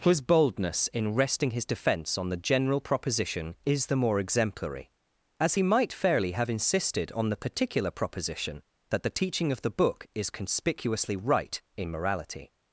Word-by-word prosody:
His 180 -3 +5
boldness 125 - +3
in 110 -2 -1
resting 135 +2 +2
his 120 0 -2
defence 80 -4 0
on 90 -1 -3
the 90 -1 -5
general 135 +4 +3
proposition 110 - -1
is 140 -2 +3
the 140 - 0
more 115 -6 +2
exemplary, 100 +1 -1 0.5
as 165 +5 +3
he 195 +1 +4
might 240 -2 +3
fairly 160 - +2
have 120 +6 -1
insisted 115 - +1
on 110 -1 +1
the 105 - -4
particular 255 -1 -1
proposition - - -4 0.3
that - - 0
the - - -3
teaching 180 -5 0
of 130 - -4
the 115 -3 -2
book - - +1
is 105 -4 -2
conspicuously 110 - -1
right 95 - 0 0.2
in 85 - -5
morality. 90 +1 -4
120 Hz, 165 wpm, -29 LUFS, 100-145 Hz, 0.5 s, His